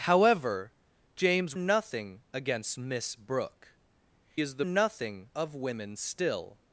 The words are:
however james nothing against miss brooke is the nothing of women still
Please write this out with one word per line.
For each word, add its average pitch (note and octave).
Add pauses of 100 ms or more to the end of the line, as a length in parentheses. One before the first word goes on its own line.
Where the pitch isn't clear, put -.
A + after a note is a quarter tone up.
however F3 (420)
james F3+
nothing D3+
against B2+
miss B2
brooke A2+ (640)
is C#3
the C#3+
nothing C#3
of D#3
women A#2
still G#2 (120)